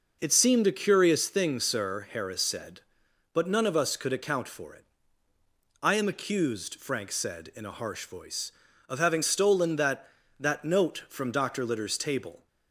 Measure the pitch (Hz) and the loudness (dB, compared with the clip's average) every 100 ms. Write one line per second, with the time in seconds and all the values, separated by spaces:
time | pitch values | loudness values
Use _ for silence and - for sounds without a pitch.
0 | _ _ 156 - 247 247 196 - - 196 | _ _ 2 4 6 6 4 2 4 6
1 | 175 147 - 196 170 127 - 117 98 101 | 6 4 2 0 0 0 -2 -2 -2 -6
2 | 98 117 95 90 - 92 87 90 _ _ | -8 -8 -6 -2 -4 -4 -10 -20 _ _
3 | _ _ _ 165 170 214 220 160 131 - | _ _ _ -2 0 2 2 2 0 -2
4 | 131 127 - 139 - - 78 - _ _ | -4 -4 -2 -4 -4 -14 -16 -18 _ _
5 | _ _ _ _ _ _ _ _ 160 208 | _ _ _ _ _ _ _ _ 2 2
6 | 208 - - 202 151 104 82 - - 123 | 0 -4 -4 0 0 -2 -8 -12 -6 -6
7 | 98 - 110 85 82 - 101 90 113 90 | -4 -4 -4 -6 -14 -12 -12 -8 -8 -8
8 | - 90 80 - - _ _ _ - 131 | -12 -14 -10 -10 -10 _ _ _ -10 0
9 | 170 160 - - 202 190 170 151 143 131 | 2 2 0 2 4 6 4 2 0 0
10 | - _ _ _ 139 143 151 190 160 - | -10 _ _ _ -2 -2 0 2 2 -2
11 | - - 127 127 127 - 120 110 104 - | -14 -6 -2 0 -2 -2 -2 -2 -2 -4
12 | 147 135 85 80 _ _ _ | -2 -4 -4 -16 _ _ _